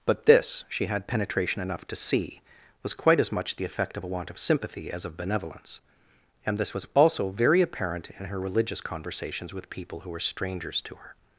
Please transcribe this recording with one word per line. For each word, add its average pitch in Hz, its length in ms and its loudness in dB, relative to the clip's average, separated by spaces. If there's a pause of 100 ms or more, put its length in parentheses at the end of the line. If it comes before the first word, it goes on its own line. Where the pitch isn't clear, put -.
But - 200 2
this, - 440 8
she - 160 -2
had 101 220 -2
penetration 98 540 -2
enough 90 260 -4
to - 80 -8
see, - 460 -2 (420)
was 107 100 -2
quite 160 260 6
as 117 120 0
much 92 260 -2
the 92 80 -2
effect - 320 -2
of 92 80 -6
a 90 60 -6
want 90 200 -4
of 95 100 -10
sympathy 131 520 0
as 90 140 -6
of 82 120 -8
benevolence; 92 640 -4 (640)
and 104 140 0
this 104 160 -2
was 95 120 -6 (100)
also 139 340 6
very 120 320 4
apparent 87 580 -2
in 98 60 -6
her 95 160 -4
religious 95 400 0
conversations 85 720 -6
with 95 160 -10
people 85 320 -8
who 92 80 -10
were 82 100 -6
strangers 92 640 -4
to - 140 -12
her. - 200 -20 (240)